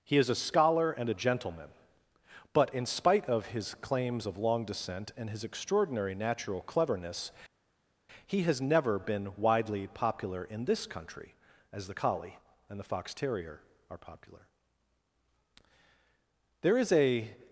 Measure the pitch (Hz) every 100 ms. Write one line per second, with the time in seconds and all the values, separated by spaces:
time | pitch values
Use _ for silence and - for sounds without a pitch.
0 | - 143 123 117 - 170 156 165 165 135
1 | 117 95 123 123 92 82 76 - _ _
2 | _ _ _ - - 151 135 127 123 -
3 | 175 202 - 117 98 113 98 - - 131
4 | 123 120 104 90 113 117 104 98 - 92
5 | 104 - 110 107 110 - - 202 190 120
6 | 98 95 113 120 - 92 - 170 160 98
7 | 87 87 - - - _ _ _ _ _
8 | _ - - 196 170 127 135 160 131 101
9 | 90 104 98 95 110 113 107 104 98 -
10 | 117 - 98 90 87 107 127 214 - 87
11 | 78 - - _ _ _ _ 101 95 98
12 | 131 90 87 - _ _ _ 101 - 92
13 | - - 139 107 80 76 _ _ _ 87
14 | - 82 - 87 _ _ _ _ _ _
15 | _ _ _ _ _ - _ _ _ _
16 | _ _ _ _ _ _ 165 240 240 165
17 | 135 120 110 - -